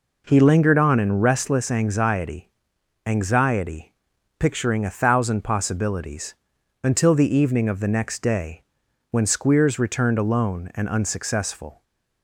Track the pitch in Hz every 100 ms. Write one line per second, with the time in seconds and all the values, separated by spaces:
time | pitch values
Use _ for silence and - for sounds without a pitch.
0 | _ _ - 139 139 160 156 151 151 127
1 | 101 98 117 131 - 135 - 117 110 104
2 | 113 101 78 80 _ _ _ _ _ _
3 | 113 110 92 123 135 113 82 80 - _
4 | _ _ _ _ 160 - 123 110 104 -
5 | 127 123 117 107 - 107 - 90 104 95
6 | 76 73 - _ _ _ _ _ 131 127
7 | 165 151 143 135 143 123 110 98 104 110
8 | 113 - 120 107 80 82 _ _ _ _
9 | _ 117 107 - 139 147 151 127 120 -
10 | 120 113 104 117 110 90 90 - 107 110
11 | 101 92 - 110 98 - 78 - _ _
12 | _ _